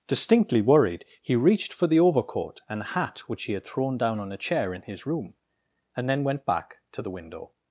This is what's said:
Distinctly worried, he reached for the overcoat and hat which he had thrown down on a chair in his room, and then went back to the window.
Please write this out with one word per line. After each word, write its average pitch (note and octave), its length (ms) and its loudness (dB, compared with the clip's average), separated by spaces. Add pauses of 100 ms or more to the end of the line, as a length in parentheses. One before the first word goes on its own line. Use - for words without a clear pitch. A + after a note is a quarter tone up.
Distinctly G3+ 540 4
worried, G#2 440 4 (160)
he C3 140 0
reached D#3 360 2
for - 160 -2
the D#3+ 120 4
overcoat C3 680 0
and G#2+ 160 -6
hat - 440 -6
which - 180 -6
he A2+ 80 -4
had G2 100 -6
thrown C3+ 340 -4
down A2+ 220 0
on G2 120 -8
a G2 60 -10
chair A#2 360 -2
in F2+ 80 -8
his - 240 -12
room, C#3 300 -6 (600)
and B2+ 140 -2
then C#3 140 0
went C#3 220 -2
back - 320 -2 (140)
to - 100 -8
the G2+ 100 -6
window. E2 400 -12 (200)